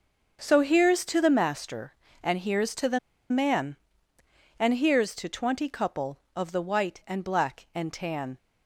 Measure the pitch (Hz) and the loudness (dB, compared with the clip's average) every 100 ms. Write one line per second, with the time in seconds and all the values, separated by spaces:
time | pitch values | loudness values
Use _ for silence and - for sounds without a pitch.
0 | _ _ _ _ - 294 277 330 349 359 | _ _ _ _ 2 4 6 4 6 2
1 | - 330 320 262 160 147 - 117 120 _ | 0 2 4 4 2 -2 -10 -12 -12 _
2 | _ _ - 180 190 202 220 - 262 254 | _ _ -4 -2 0 -2 -2 -2 -2 -2
3 | _ _ _ 254 285 220 139 143 _ _ | _ _ _ 0 2 0 -2 -10 _ _
4 | _ _ _ _ _ _ 226 247 311 269 | _ _ _ _ _ _ 0 2 4 4
5 | 208 - 170 - 240 262 294 - 196 - | 2 -4 -10 -4 -4 -2 -6 -4 -4 -2
6 | 135 139 _ - 170 180 175 208 190 - | -6 -8 _ -8 -4 -4 -2 -2 -2 -6
7 | - 190 185 185 165 - - 175 165 - | -8 -8 -2 0 0 -4 -12 -8 -8 -6
8 | 175 151 131 131 _ _ | -6 -6 -8 -12 _ _